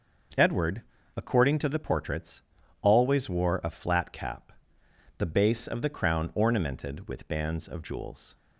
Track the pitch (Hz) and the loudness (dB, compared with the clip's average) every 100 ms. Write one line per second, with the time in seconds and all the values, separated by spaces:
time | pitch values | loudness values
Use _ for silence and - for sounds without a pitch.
0 | _ _ _ - 175 127 82 104 - _ | _ _ _ 2 4 4 0 -2 -10 _
1 | _ - - 123 127 151 147 151 - 78 | _ -10 0 4 4 4 0 -4 -2 -2
2 | - 78 - - _ _ _ _ 101 113 | -2 -6 -6 -18 _ _ _ _ 4 4
3 | 127 139 131 87 90 90 82 - 87 87 | 4 0 0 0 2 0 -4 -6 0 0
4 | 82 - 65 57 _ - _ _ _ _ | 0 -8 -8 -8 _ -20 _ _ _ _
5 | - _ 92 92 104 117 - 117 143 - | -20 _ 0 2 4 2 -2 -2 -4 0
6 | 82 80 82 - 110 117 76 65 71 73 | 0 2 0 0 2 2 0 -4 -8 -8
7 | 92 62 - 78 78 80 - 78 - 62 | -8 -10 -4 -2 -2 -4 -6 -10 -8 -8
8 | 53 - - - _ | -8 -12 -16 -20 _